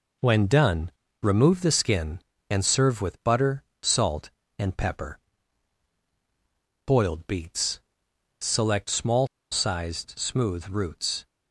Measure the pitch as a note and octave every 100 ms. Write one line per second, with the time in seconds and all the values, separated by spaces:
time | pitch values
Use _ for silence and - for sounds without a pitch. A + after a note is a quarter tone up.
0 | _ _ B2+ A2 G2 C#3+ C3+ E2 E2 _
1 | _ _ G#2 G2+ D3 F#3 F3 - - F#2+
2 | D#2 F2 _ _ _ G2+ F#2+ - C3+ A2
3 | F#2 - - A#2+ C3+ C3+ _ _ - -
4 | G2 D#2 - _ _ - G2 - G2 D#2+
5 | C#2+ - _ _ _ _ _ _ _ _
6 | _ _ _ _ _ _ _ _ - C3
7 | F#2+ D#2+ - F#2 E2 - - - _ _
8 | _ _ _ _ - - A2 G#2 - -
9 | A#2+ A#2+ C3+ _ _ - G#2+ F2 E2+ E2+
10 | - - - C3 A2+ F2 F2 G2+ F2 -
11 | - - - _ _